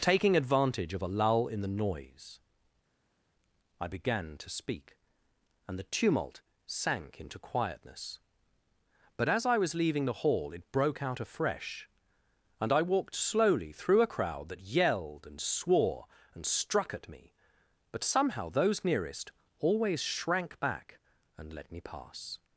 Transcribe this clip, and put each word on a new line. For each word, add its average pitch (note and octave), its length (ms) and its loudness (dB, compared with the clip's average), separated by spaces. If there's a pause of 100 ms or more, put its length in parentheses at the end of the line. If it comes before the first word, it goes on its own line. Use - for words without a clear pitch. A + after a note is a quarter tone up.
Taking F#3+ 340 6
advantage C3 600 2
of F#2 80 -2
a F#2 40 -2
lull G#2+ 380 4
in G#2+ 160 -4
the G2+ 60 -2
noise, F#2 720 -4 (1400)
I - 60 -2
began F2 500 -2
to - 140 -14
speak, - 480 -8 (680)
and F#2+ 120 -6
the F#2+ 100 -10
tumult A#2+ 540 0 (240)
sank A2 520 -4
into - 200 -12
quietness; - 800 -6 (1000)
but A#2 140 0
as A3+ 160 2
I A#3+ 100 4
was F3+ 180 2
leaving D#3+ 300 2
the B2 160 -2
hall F2 320 2
it F2 180 -14
broke C#3 300 0
out C3+ 200 -4
afresh, - 680 -6 (720)
and A2 100 -2
I D3+ 120 4
walked F3+ 320 0
slowly D#3+ 580 2
through G#3+ 300 4
a A3+ 100 0
crowd E2 380 -4
that F#2 180 -10
yelled G#2 580 -2
and - 140 -14
swore A#2 640 2 (300)
and D#2+ 100 -12
struck - 480 0
at - 160 -10
me, C#2+ 240 -18 (580)
but - 140 -4
somehow E3 460 0
those F#3 340 2
nearest G2+ 480 -2 (260)
always G3 440 0
shrank - 580 -2
back - 380 -4 (400)
and D#2 120 -10
let D#2 220 -12
me E2 80 -8
pass. - 600 -12 (160)